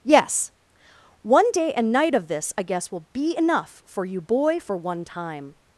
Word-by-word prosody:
"Yes. 290 Hz, +4 st, +5 dB, 0.7 s
One 325 Hz, -, +6 dB
day 325 Hz, -8 st, 0 dB
and 230 Hz, -2 st, +1 dB
night 285 Hz, +4 st, +3 dB
of 190 Hz, -10 st, 0 dB
this, 155 Hz, -2 st, -3 dB
I 205 Hz, -, -1 dB
guess, 180 Hz, -1 st, -4 dB
will 175 Hz, -4 st, -10 dB
be 305 Hz, +7 st, -2 dB
enough 325 Hz, -2 st, 0 dB
for 195 Hz, -2 st, -6 dB
you 185 Hz, 0 st, -7 dB
boy 285 Hz, -, +1 dB
for 200 Hz, -, -6 dB
one 175 Hz, 0 st, -6 dB
time." 160 Hz, -5 st, -11 dB
220 Hz, 185 wpm, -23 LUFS, -, 0.7 s, One